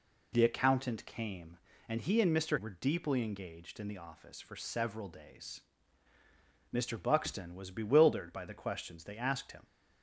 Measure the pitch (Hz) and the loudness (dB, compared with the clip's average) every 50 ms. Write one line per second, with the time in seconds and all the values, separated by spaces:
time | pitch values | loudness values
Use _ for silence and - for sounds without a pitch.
0 | _ _ _ _ _ _ - 117 113 120 - - - 135 135 123 - 123 117 107 | _ _ _ _ _ _ 6 6 6 6 6 4 4 4 4 4 2 -2 -4 -4
1 | - - - - 113 107 98 87 85 82 85 - _ _ - - - - 113 113 | -8 -10 -6 -4 -4 -4 -4 -8 -10 -14 -16 -18 _ _ -20 -20 -6 -4 -4 -2
2 | 98 143 208 226 214 175 160 160 156 - 151 117 98 110 92 - - 131 160 170 | 0 2 4 4 6 6 4 2 2 2 0 0 0 -6 -8 0 0 2 2 2
3 | - 151 135 127 117 110 101 92 95 87 82 82 82 - - - 104 104 104 90 | 0 0 0 2 0 -2 -4 -6 -6 -10 -10 -12 -14 -12 -10 -6 -6 -6 -6 -6
4 | 85 82 82 - - 73 71 - - - 107 - - - - 117 113 113 104 110 | -10 -12 -14 -16 -18 -18 -16 -16 -14 -14 -12 -10 -8 -4 0 0 0 0 -2 -6
5 | 104 92 82 85 76 73 - 85 - - - - _ _ _ _ _ _ _ _ | -8 -8 -10 -14 -16 -18 -18 -16 -14 -14 -14 -16 _ _ _ _ _ _ _ _
6 | _ _ _ _ _ _ _ _ _ _ _ _ _ _ - 120 117 - 117 98 | _ _ _ _ _ _ _ _ _ _ _ _ _ _ -2 -2 0 0 -6 -2
7 | 85 117 139 156 - - - 104 90 85 87 92 98 92 92 110 110 104 127 151 | 2 2 2 2 2 -2 -8 -8 -8 -8 -10 -10 -10 -8 -6 -6 0 6 8 8
8 | 160 151 113 104 87 87 - 95 90 87 107 - - 117 98 - - - 87 82 | 8 8 6 2 -6 -8 -8 -8 -8 -8 -12 -6 -4 -4 -4 -4 -8 -12 -14 -12
9 | - - 104 110 120 131 135 - - - - - - _ _ _ _ _ _ _ | -12 -12 -8 -2 0 0 0 -2 -4 -10 -16 -18 -20 _ _ _ _ _ _ _